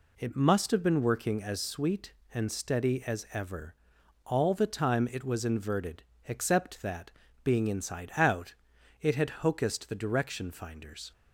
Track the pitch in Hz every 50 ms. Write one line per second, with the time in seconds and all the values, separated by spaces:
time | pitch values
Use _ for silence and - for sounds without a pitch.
0 | _ _ _ - 127 123 - 131 139 151 185 196 - - 233 190 170 180 165 151
1 | 120 117 117 113 - 120 107 107 98 104 101 95 - - - - 143 165 202 196
2 | - - - _ _ _ - 120 110 107 - - - - 139 123 117 127 127 127
3 | - - 113 104 - - - 107 98 92 95 82 78 80 - _ _ _ _ _
4 | _ _ _ _ _ - 127 127 151 180 196 - 214 208 - - 156 131 120 117
5 | 120 120 123 127 135 131 120 110 117 120 113 107 95 107 104 98 90 85 78 -
6 | - _ _ _ _ - 120 - - - 175 185 180 - - - - 101 90 85
7 | 92 - _ - - - - - _ 135 123 117 110 107 101 98 - - 90 87
8 | 87 87 - 156 160 143 98 87 87 - - _ _ _ _ _ - - _ _
9 | - 156 127 135 156 147 - - - 160 156 - 127 107 - - - - 110 98
10 | 110 104 113 131 139 - - - 98 90 85 - 90 82 80 78 78 - - -
11 | - - _ _ _ _